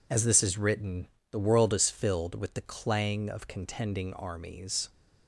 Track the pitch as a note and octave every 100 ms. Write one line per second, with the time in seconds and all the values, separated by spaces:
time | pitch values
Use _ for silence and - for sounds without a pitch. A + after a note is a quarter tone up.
0 | _ A2+ A#2 G#2 G2+ F#2+ G#2 G#2+ G2+ F2+
1 | - _ _ A2 G2+ A#2 A2 G2+ - -
2 | G#2+ F2+ E2 G#2 G2+ - - - B2 G#2+
3 | G#2 G#2 G#2 G2+ - G2+ F#2 - A2 G2
4 | F#2 - F#2+ E2 F2 - F#2+ - - _
5 | _ _